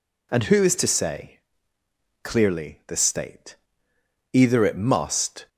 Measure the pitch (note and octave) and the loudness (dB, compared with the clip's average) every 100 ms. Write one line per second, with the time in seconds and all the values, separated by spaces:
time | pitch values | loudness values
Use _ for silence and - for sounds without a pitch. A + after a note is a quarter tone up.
0 | _ _ _ B2 - G#3 F#3 - - - | _ _ _ -4 2 4 4 0 -2 -2
1 | F2 D2+ - _ _ _ _ _ _ _ | -4 -6 -14 _ _ _ _ _ _ _
2 | _ _ - A#2 G#2 E2+ D2+ D2+ - E2 | _ _ -4 2 2 0 -8 -16 -12 -4
3 | - - C#2 - - - _ _ _ _ | -2 -4 -10 -16 -20 -20 _ _ _ _
4 | _ _ _ C3 B2+ A#2+ G2 F2 A2+ A2 | _ _ _ 2 4 4 2 0 -2 -2
5 | C#2+ - - - - | -2 -6 -6 -10 -20